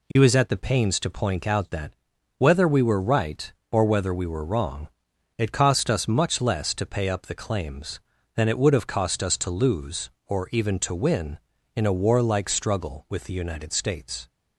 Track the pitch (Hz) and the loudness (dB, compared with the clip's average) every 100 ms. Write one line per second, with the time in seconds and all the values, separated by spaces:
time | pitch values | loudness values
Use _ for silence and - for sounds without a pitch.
0 | _ 135 135 127 123 101 - 131 107 - | _ 6 6 6 2 -2 0 2 2 0
1 | - - 104 92 107 104 98 82 73 _ | -4 -4 -2 -2 0 -2 -2 -8 -10 _
2 | _ _ _ _ 135 180 175 143 117 98 | _ _ _ _ 4 6 4 4 4 2
3 | 95 135 78 - - _ _ 113 110 104 | 2 0 0 -8 -14 _ _ 2 4 4
4 | 92 90 87 80 78 113 87 69 76 _ | 0 -2 -4 -4 -2 -2 -2 -6 -14 _
5 | _ _ _ - 113 - 139 135 - 107 | _ _ _ -4 -4 4 4 4 0 -2
6 | - 117 170 - 123 82 - - 95 - | 0 0 0 0 -2 -2 -4 -6 -6 -4
7 | 95 92 - - - 110 78 67 - - | -2 -4 -8 -12 -6 -4 -4 -10 -12 -14
8 | _ _ _ - 110 123 143 135 - - | _ _ _ 0 0 4 4 4 0 -4
9 | 92 - 92 - - 90 131 87 69 82 | -2 -2 -4 -4 -4 0 0 0 -6 -10
10 | - _ _ 98 90 117 104 95 - 87 | -12 _ _ -6 -2 -2 -2 -2 -4 -2
11 | 139 131 76 73 _ _ _ - 107 92 | -2 -2 -4 -10 _ _ _ -2 0 2
12 | 101 123 117 104 92 - 110 98 82 67 | 2 4 2 0 -2 -4 -2 -2 -4 -12
13 | _ 92 - 90 85 80 82 - 113 82 | _ -8 -4 -6 -4 -6 -6 -4 -4 -6
14 | - - - _ _ | -10 -14 -14 _ _